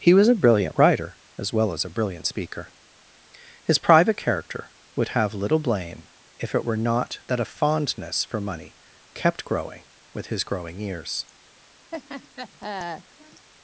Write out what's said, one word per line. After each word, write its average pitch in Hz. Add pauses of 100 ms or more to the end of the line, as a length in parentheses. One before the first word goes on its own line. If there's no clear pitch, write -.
He 175
was 202
a 233
brilliant 107
writer 123 (180)
as 104
well 110
as 82
a 90
brilliant 92
speaker. - (920)
His -
private 180
character - (240)
would 117
have 110
little 104
blame 98 (320)
if -
it 113
were 110
not 117
that 123
a 117
fondness 147
for 110
money 82 (360)
kept -
growing - (240)
with 104
his 101
growing 87
years. 92 (2250)